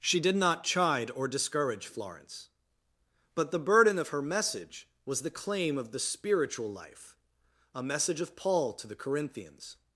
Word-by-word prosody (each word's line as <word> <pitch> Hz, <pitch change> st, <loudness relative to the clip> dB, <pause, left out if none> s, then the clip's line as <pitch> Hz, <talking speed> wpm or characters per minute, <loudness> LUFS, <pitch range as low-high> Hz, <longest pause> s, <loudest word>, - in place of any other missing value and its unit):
She 180 Hz, -, +5 dB
did 185 Hz, +3 st, +3 dB
not 170 Hz, -3 st, +3 dB
chide 165 Hz, -9 st, +2 dB
or 135 Hz, 0 st, -3 dB
discourage 140 Hz, +2 st, -1 dB
Florence; -, -, -12 dB, 0.9 s
but 165 Hz, -2 st, -1 dB
the 175 Hz, -, 0 dB
burden 210 Hz, +3 st, +7 dB
of 160 Hz, -, -3 dB
her 145 Hz, -1 st, -3 dB
message 210 Hz, +9 st, -3 dB, 0.2 s
was 135 Hz, 0 st, -2 dB
the 165 Hz, -, -4 dB
claim 175 Hz, -6 st, -2 dB
of 120 Hz, -4 st, -7 dB
the -, -, -6 dB
spiritual 130 Hz, -, 0 dB
life, 100 Hz, -, -16 dB, 0.6 s
a 130 Hz, -, -6 dB
message 150 Hz, +5 st, 0 dB
of 175 Hz, 0 st, -6 dB
Paul 190 Hz, -3 st, +1 dB
to -, -, -12 dB
the 105 Hz, -, -12 dB
Corinthians. 145 Hz, +2 st, -7 dB
155 Hz, 165 wpm, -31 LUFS, 135-180 Hz, 0.9 s, burden